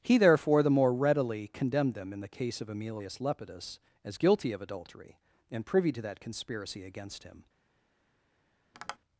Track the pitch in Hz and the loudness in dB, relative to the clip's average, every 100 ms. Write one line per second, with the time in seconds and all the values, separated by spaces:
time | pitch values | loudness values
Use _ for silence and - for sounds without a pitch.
0 | - 240 190 156 - 151 147 139 131 123 | 4 8 8 6 6 4 6 6 4 4
1 | 143 147 123 107 104 - 131 139 139 104 | 2 2 0 -4 -8 -4 -2 0 0 -2
2 | 95 101 98 - 123 - 107 104 110 107 | -10 -10 -12 -6 -6 -6 -10 -8 -8 -10
3 | 98 - 131 - 95 90 - - _ _ | -12 -6 -6 -6 -10 -14 -14 -16 _ _
4 | - - 170 208 127 101 98 95 85 - | -14 2 4 4 0 -6 -8 -12 -14 -20
5 | - _ _ _ _ 120 107 190 175 127 | -20 _ _ _ _ -10 0 2 2 -4
6 | 107 98 117 110 - 110 98 104 95 95 | -10 -10 -10 -10 -8 -10 -10 -12 -14 -14
7 | 98 - - 85 _ _ _ _ _ _ | -14 -14 -16 -20 _ _ _ _ _ _
8 | _ _ _ _ _ _ _ - - - | _ _ _ _ _ _ _ -14 -14 -14
9 | _ | _